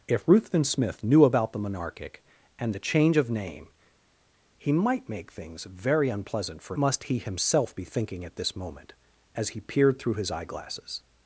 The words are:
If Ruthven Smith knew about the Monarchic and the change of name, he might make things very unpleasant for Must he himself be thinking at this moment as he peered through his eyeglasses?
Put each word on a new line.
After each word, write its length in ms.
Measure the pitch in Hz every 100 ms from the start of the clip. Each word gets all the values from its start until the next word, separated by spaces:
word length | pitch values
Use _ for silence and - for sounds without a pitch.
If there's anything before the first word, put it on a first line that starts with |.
| -
If 200 | 117 -
Ruthven 360 | 214 - 170
Smith 400 | 139 - 120 -
knew 200 | 110 151
about 300 | 139 120 113
the 60 | 110
Monarchic 640 | 104 95 85 - 76 - _ _ _ -
and 140 | 117
the 60 | 98
change 380 | - 156 160 156
of 120 | 120
name, 400 | 110 92 76 - _ _ _ _ _ _ _ _ _
he 140 | 143
might 380 | 151 226 254 -
make 220 | 104 -
things 340 | - 80 82
very 440 | 101 92 113 156 135
unpleasant 520 | 104 95 110 92 80
for 160 | - 147
Must 280 | 139 -
he 140 | - 123
himself 580 | - 90 - 156 120
be 100 | -
thinking 400 | 87 120 107 90
at 120 | 87 -
this 200 | - 98
moment 380 | 90 69 - - _ _ _ -
as 140 | 107
he 100 | 107
peered 380 | - 143 139 131
through 160 | 123
his 160 | 107 92
eyeglasses? 720 | 82 85 78 78 - - - _ _